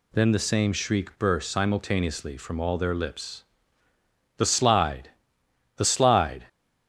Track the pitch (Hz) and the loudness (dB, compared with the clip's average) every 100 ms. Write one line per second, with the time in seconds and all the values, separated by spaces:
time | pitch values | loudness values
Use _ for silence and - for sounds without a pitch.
0 | _ - 110 104 - 107 104 92 - 104 | _ 2 2 2 0 0 0 -2 -2 -2
1 | 90 _ 101 85 - 98 101 101 - 95 | -2 _ 0 0 -2 -2 -2 -2 -2 -2
2 | 85 78 78 67 - 82 85 87 87 87 | -2 -4 -12 -12 -8 -4 -4 -2 -2 -2
3 | 78 - - - _ _ _ _ _ _ | -6 -8 -14 -16 _ _ _ _ _ _
4 | _ _ _ _ 104 - 123 107 78 65 | _ _ _ _ -2 2 4 4 2 -4
5 | - _ _ _ _ _ _ - 107 - | -16 _ _ _ _ _ _ -4 -4 4
6 | 127 110 76 67 - _ _ _ | 4 4 2 -6 -18 _ _ _